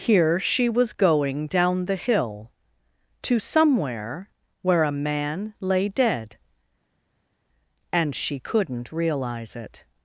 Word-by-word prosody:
Here 175 -7 +4
she 245 +5 +3
was 240 0 +1
going 150 -6 +2
down 180 +2 +1
the 195 - -1
hill 120 - -2 0.7
to 245 - +2
somewhere 190 - +1 0.3
where 175 -3 +3
a 145 - -2
man 150 +8 -4
lay 190 +1 0
dead, 200 - -1 1.5
and 160 -6 0
she 140 +3 +2
couldn't 130 - -3
realize 130 -9 -3
it. 115 -2 -13
165 Hz, 115 wpm, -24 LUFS, 140-200 Hz, 1.5 s, Here